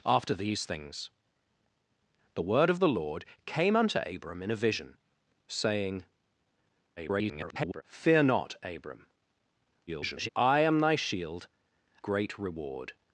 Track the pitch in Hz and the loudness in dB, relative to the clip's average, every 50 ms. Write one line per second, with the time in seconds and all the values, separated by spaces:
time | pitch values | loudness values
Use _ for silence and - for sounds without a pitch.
0 | _ - 123 123 - - 101 85 101 107 107 - - - 87 78 73 73 - - | _ 4 2 2 2 0 -2 -2 0 -2 -2 -2 -4 -6 -6 -8 -8 -12 -12 -12
1 | - - _ _ _ _ _ _ _ _ _ _ _ _ _ _ _ _ _ _ | -14 -14 _ _ _ _ _ _ _ _ _ _ _ _ _ _ _ _ _ _
2 | _ _ _ _ _ _ _ 98 85 90 107 135 160 170 180 180 190 165 120 87 | _ _ _ _ _ _ _ -4 -2 2 4 4 4 4 4 4 2 2 2 2
3 | 78 73 76 87 - - - _ _ - - 151 170 196 214 226 233 - - - | -2 -4 -6 -8 -10 -14 -20 _ _ -6 -2 0 2 2 4 4 2 2 0 -2
4 | - - 92 90 - 80 87 87 92 104 113 101 117 110 107 - 73 65 - _ | -4 -4 -8 -10 -10 -10 -10 -8 -4 -4 -2 2 2 2 2 0 -8 -12 -18 _
5 | _ _ _ _ _ _ _ _ _ _ - - - 110 104 104 101 95 95 92 | _ _ _ _ _ _ _ _ _ _ -8 -2 0 0 0 0 -2 -2 -4 -6
6 | 87 _ _ _ _ _ _ _ _ _ _ _ _ _ _ _ _ _ _ 85 | -10 _ _ _ _ _ _ _ _ _ _ _ _ _ _ _ _ _ _ -12
7 | 82 71 98 101 104 104 - 76 76 - - - 151 85 92 - - _ - - | -4 -2 0 0 0 -2 -4 -6 -10 -8 -4 -4 -4 -4 -4 -10 -12 _ -20 0
8 | - 165 160 156 147 131 123 101 69 - - - - 92 85 76 - 69 64 58 | 4 6 6 8 6 6 4 2 0 -4 -12 -10 -10 -10 -10 -10 -12 -12 -14 -14
9 | - _ _ _ _ _ _ _ _ _ _ _ _ _ _ _ _ - 82 73 | -18 _ _ _ _ _ _ _ _ _ _ _ _ _ _ _ _ -8 -8 -6
10 | - 71 71 71 92 107 _ 110 120 127 139 147 156 160 156 156 156 156 160 147 | -6 -8 -6 -6 -8 -4 _ 2 4 6 6 6 4 4 4 4 4 2 2 0
11 | - - - 92 85 78 82 90 - _ _ _ _ _ _ _ _ _ _ _ | 0 -4 -4 -4 -4 -6 -8 -10 -12 _ _ _ _ _ _ _ _ _ _ _
12 | - 104 101 101 107 101 - - 101 92 82 80 76 69 67 65 64 - - _ | -4 0 0 0 0 -2 -4 -6 -6 -6 -6 -6 -8 -6 -8 -8 -10 -12 -14 _
13 | _ _ | _ _